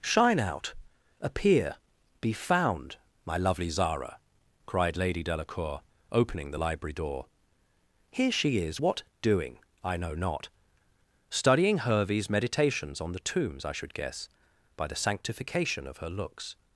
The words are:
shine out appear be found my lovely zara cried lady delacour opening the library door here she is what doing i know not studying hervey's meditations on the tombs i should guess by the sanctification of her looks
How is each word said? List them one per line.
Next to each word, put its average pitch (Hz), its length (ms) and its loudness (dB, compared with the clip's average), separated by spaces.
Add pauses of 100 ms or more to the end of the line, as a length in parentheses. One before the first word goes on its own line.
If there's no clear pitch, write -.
shine 233 380 4
out 87 340 -2 (460)
appear - 560 2 (460)
be 113 120 0
found 120 640 0 (280)
my 82 120 -2
lovely 90 320 2
zara 80 480 -2 (480)
cried 87 320 0
lady 90 260 0
delacour 78 580 -4 (300)
opening 92 400 0
the 73 60 -8
library 80 380 -4
door 71 320 -6 (840)
here 254 220 0
she 143 260 2
is 82 240 -2
what 160 240 0 (180)
doing 90 380 2 (240)
i 90 140 -2
know 87 180 -4
not 85 340 -4 (800)
studying 170 500 6
hervey's 104 500 2
meditations 104 720 0
on 85 120 -4
the - 60 -6
tombs 80 460 -4
i 71 80 -4
should - 200 -10
guess - 360 -8 (460)
by 78 120 -2
the - 80 -6
sanctification - 920 -2
of 67 120 -12
her 82 100 -8
looks - 480 -8 (180)